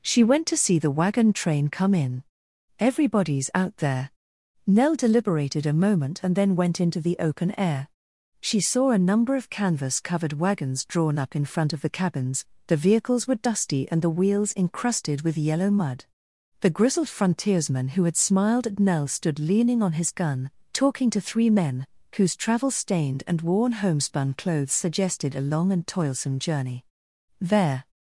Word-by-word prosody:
"She 240 Hz, -, +4 dB
went 280 Hz, +8 st, +3 dB
to 330 Hz, -, 0 dB
see 185 Hz, -, +4 dB
the 155 Hz, -1 st, 0 dB
wagon 205 Hz, -, +3 dB
train 150 Hz, -7 st, 0 dB
come 190 Hz, +6 st, +1 dB
in. 130 Hz, -7 st, -1 dB, 0.6 s
Everybody's 210 Hz, -, +1 dB
out 185 Hz, +2 st, -1 dB
there." 140 Hz, -4 st, -3 dB, 0.5 s
Nell 245 Hz, +11 st, +5 dB
deliberated 200 Hz, -, +1 dB
a 150 Hz, -, +1 dB
moment 175 Hz, -2 st, +1 dB
and 180 Hz, -1 st, 0 dB
then 200 Hz, -1 st, +3 dB
went 175 Hz, 0 st, 0 dB
into 175 Hz, +1 st, 0 dB
the 175 Hz, +1 st, -1 dB
open 175 Hz, +6 st, -2 dB
air. 150 Hz, -8 st, -2 dB, 0.5 s
She 220 Hz, -, 0 dB
saw 255 Hz, +8 st, +3 dB
a 205 Hz, -7 st, +3 dB
number 230 Hz, +8 st, +2 dB
of 255 Hz, -4 st, -6 dB
canvas 155 Hz, -11 st, -1 dB
covered 165 Hz, -3 st, -4 dB
wagons 150 Hz, -6 st, -2 dB
drawn 155 Hz, -4 st, -1 dB
up 135 Hz, +1 st, -6 dB
in 145 Hz, -2 st, -1 dB
front 150 Hz, +2 st, -2 dB
of 160 Hz, -, -7 dB
the 155 Hz, -, -2 dB
cabins; 135 Hz, -8 st, -3 dB, 0.2 s
the 170 Hz, -, +2 dB
vehicles 225 Hz, -, +2 dB
were 255 Hz, -2 st, -1 dB
dusty 170 Hz, -, -1 dB
and 165 Hz, -1 st, +1 dB
the 165 Hz, -1 st, 0 dB
wheels 200 Hz, +2 st, +1 dB
encrusted 180 Hz, -5 st, -2 dB
with 165 Hz, -1 st, -2 dB
yellow 155 Hz, +5 st, 0 dB
mud. 180 Hz, -11 st, -1 dB, 0.6 s
The 195 Hz, -, +4 dB
grizzled 255 Hz, -, +1 dB
frontiersman 170 Hz, -10 st, 0 dB
who 180 Hz, +6 st, 0 dB
had 170 Hz, -1 st, -1 dB
smiled 215 Hz, +5 st, +3 dB
at 205 Hz, -2 st, -6 dB
Nell 170 Hz, -8 st, +2 dB
stood 155 Hz, -1 st, -2 dB
leaning 225 Hz, +8 st, +2 dB
on 185 Hz, -5 st, +1 dB
his 165 Hz, 0 st, -1 dB
gun, 140 Hz, -6 st, -4 dB, 0.2 s
talking 265 Hz, -3 st, +2 dB
to 205 Hz, -1 st, -1 dB
three 230 Hz, +5 st, +1 dB
men, 140 Hz, -10 st, 0 dB, 0.3 s
whose 190 Hz, -7 st, +2 dB
travel 235 Hz, +4 st, 0 dB
stained 150 Hz, -, -2 dB
and 170 Hz, -2 st, -1 dB
worn 205 Hz, +9 st, +1 dB
homespun 145 Hz, -9 st, -1 dB
clothes 145 Hz, -6 st, -2 dB
suggested 175 Hz, -6 st, -1 dB
a 135 Hz, -, -5 dB
long 155 Hz, +7 st, 0 dB
and 170 Hz, -3 st, -1 dB
toilsome 140 Hz, -6 st, -3 dB
journey. 130 Hz, -4 st, -4 dB, 0.6 s
There 175 Hz, -9 st, +1 dB
175 Hz, 170 wpm, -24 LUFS, 150-210 Hz, 0.6 s, Nell